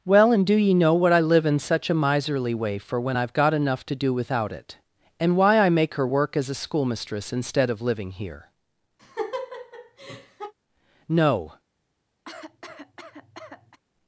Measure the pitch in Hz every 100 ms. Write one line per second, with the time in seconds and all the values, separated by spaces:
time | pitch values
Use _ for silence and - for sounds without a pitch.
0 | 185 202 220 226 185 214 202 180 160 170
1 | 175 170 160 165 156 147 - 160 - 165
2 | 143 143 147 139 120 113 110 101 - 123
3 | 127 123 123 - 147 156 143 131 - 131
4 | 135 123 120 127 104 82 - - _ _
5 | _ _ 170 175 190 220 190 165 156 -
6 | 131 139 147 151 135 135 - 156 127 113
7 | - 104 - 123 120 143 127 107 120 110
8 | 92 92 98 73 - _ _ _ _ _
9 | _ 453 427 523 - 494 508 466 - _
10 | 539 - - _ 415 _ _ _ _ _
11 | - 165 151 107 78 - _ _ _ _
12 | _ _ - - 320 _ - - 285 -
13 | 659 302 _ - 622 - _ _ _ _